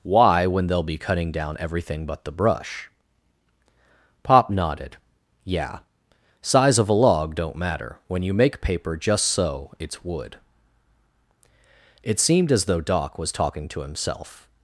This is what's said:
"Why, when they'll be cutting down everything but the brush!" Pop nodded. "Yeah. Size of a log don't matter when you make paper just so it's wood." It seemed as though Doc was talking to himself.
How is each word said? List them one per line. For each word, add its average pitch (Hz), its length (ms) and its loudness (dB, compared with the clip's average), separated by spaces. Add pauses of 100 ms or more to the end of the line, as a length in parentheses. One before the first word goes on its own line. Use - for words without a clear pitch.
"Why, 92 440 4
when 92 200 0
they'll 87 160 0
be 78 140 -6
cutting 85 340 -4
down 78 280 -6
everything 80 460 -6
but 76 200 -10
the 73 60 -10
brush!" - 600 -2 (1300)
Pop 127 260 6
nodded. 87 480 -4 (460)
"Yeah. 85 360 -4 (640)
Size 135 360 4
of 104 120 2
a 107 40 4
log 85 420 4
don't 82 200 -4
matter 82 520 -6
when 90 160 -4
you 95 100 -2
make 127 280 2
paper 87 360 -4
just 104 280 0
so 69 520 -2
it's - 260 -12
wood." 78 340 -8 (1600)
It 107 180 -2
seemed 170 320 4
as 107 140 2
though 85 160 2
Doc 78 360 -2
was 82 140 -6
talking 76 380 -4
to 80 120 -8
himself. - 680 -10 (160)